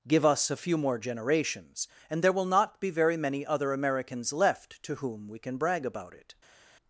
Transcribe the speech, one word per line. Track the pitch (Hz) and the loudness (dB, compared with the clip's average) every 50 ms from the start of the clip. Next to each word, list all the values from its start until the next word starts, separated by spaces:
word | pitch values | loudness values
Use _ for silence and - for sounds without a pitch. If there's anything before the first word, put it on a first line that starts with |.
| _ | _
Give | 120 151 156 143 | 4 2 6 6
us | 151 143 135 - - | 4 4 4 0 -2
a | 143 | -2
few | - - 175 170 | -4 -2 -2 0
more | 156 147 135 123 | 0 2 0 -2
generations | 113 104 123 120 117 110 127 156 160 139 - - 104 82 71 _ - - _ _ - - _ | -2 -4 -6 -6 -4 0 2 2 2 2 -2 -6 -8 -14 -16 _ -10 -10 _ _ -20 -10 _
and | 156 165 170 | -2 2 2
there | 185 | 4
will | 185 190 185 | 4 2 0
not | 185 185 196 214 208 _ _ | 4 4 4 4 2 _ _
be | - 190 | -6 -2
very | 160 165 160 160 170 | 2 2 2 2 2
many | 165 151 139 139 139 143 | 2 -2 -2 -2 -2 -2
other | - 156 143 143 139 | -2 -2 0 0 -2
Americans | 135 139 143 139 135 131 127 - 131 123 117 - 143 | 0 0 0 0 0 -2 -4 -6 -8 -6 -6 -6 0
left | 156 196 185 131 - - _ - - - | 2 2 2 2 0 -10 _ -20 -16 -8
to | - 147 | -8 -8
whom | 135 139 123 110 107 104 | -6 -6 -6 -6 -8 -12
we | 104 110 113 | -12 -14 -10
can | - 131 127 | -8 -8 -4
brag | 127 147 170 185 170 135 | -2 0 0 0 -2 -4
about | 120 98 107 92 90 - | -6 -6 -8 -12 -12 -16
it. | 69 64 - - _ _ - - _ _ _ _ _ _ | -20 -20 -20 -20 _ _ -20 -20 _ _ _ _ _ _